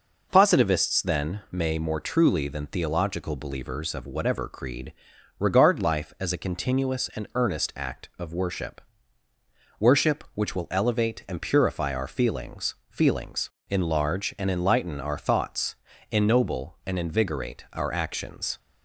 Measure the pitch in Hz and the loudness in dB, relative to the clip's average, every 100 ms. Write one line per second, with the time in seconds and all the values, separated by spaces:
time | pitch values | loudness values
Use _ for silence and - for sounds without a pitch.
0 | _ _ _ 185 202 151 101 87 - - | _ _ _ 6 6 6 4 2 2 0
1 | 92 78 73 104 - 90 82 80 80 78 | 0 0 0 -6 -6 -2 0 0 -2 -4
2 | - - 160 87 71 73 73 90 80 78 | -2 4 4 4 -2 -4 -4 -2 0 0
3 | 101 85 82 71 71 67 64 67 - 69 | 0 -2 -4 -4 -4 -6 -6 -6 -4 -6
4 | 69 69 101 123 58 - 65 60 65 - | -6 -2 -2 -2 -6 -8 -8 -8 -10 -14
5 | - - _ _ 101 123 156 165 90 78 | -20 -20 _ _ 4 6 6 4 0 0
6 | 78 - 92 90 95 90 127 131 131 131 | -4 -6 -4 -2 -4 -4 -2 0 -2 -4
7 | - - 107 123 120 78 - - 65 - | -6 -6 -6 -2 0 0 -4 -4 -8 -8
8 | - - 82 85 92 - 55 - - _ | -16 -10 -6 -2 -2 -2 -8 -10 -20 _
9 | _ _ _ _ _ _ _ _ 113 139 | _ _ _ _ _ _ _ _ 4 6
10 | 156 143 - - 104 95 85 92 113 117 | 4 0 -6 -2 -2 -2 -2 0 0 0
11 | 113 107 - 85 - 147 110 - 71 65 | -2 -2 -8 -8 0 2 2 0 -2 -2
12 | 65 - - 69 57 52 - - _ - | -4 0 0 0 -8 -8 -8 -8 _ 0
13 | 156 67 53 - - _ _ 98 87 78 | 2 2 -4 -8 -8 _ _ 0 2 2
14 | 73 92 - - 98 90 92 123 87 71 | 0 -2 -4 -4 -2 0 2 2 0 -6
15 | 69 73 - 113 62 - - - _ - | -4 -4 0 0 0 -4 -4 -6 _ -20
16 | _ 113 104 123 117 67 69 - - 90 | _ 0 4 4 2 -4 -6 -10 -4 -2
17 | 85 87 98 73 60 62 - - 73 80 | 0 0 0 -2 -6 -10 -12 -4 -2 -2
18 | 80 - - - - - _ _ | -4 -6 -10 -8 -8 -8 _ _